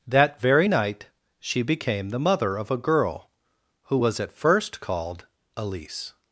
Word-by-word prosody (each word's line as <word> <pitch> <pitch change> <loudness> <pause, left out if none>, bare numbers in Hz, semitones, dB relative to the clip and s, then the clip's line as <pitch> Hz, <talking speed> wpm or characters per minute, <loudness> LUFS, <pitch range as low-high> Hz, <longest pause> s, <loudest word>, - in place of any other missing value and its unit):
That 145 +3 +5
very 135 +8 +5
night 105 - 0 0.3
she 125 - -2
became 115 -8 -2
the 120 - -4
mother 160 - +1
of 110 +3 -6
a 130 - +1
girl, 155 +6 0 0.5
who 135 - 0
was 120 -3 +1
at - - -5
first 195 +7 +2
called 85 -1 -6 0.3
Elise. 95 -7 -8
125 Hz, 150 wpm, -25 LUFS, 100-150 Hz, 0.5 s, That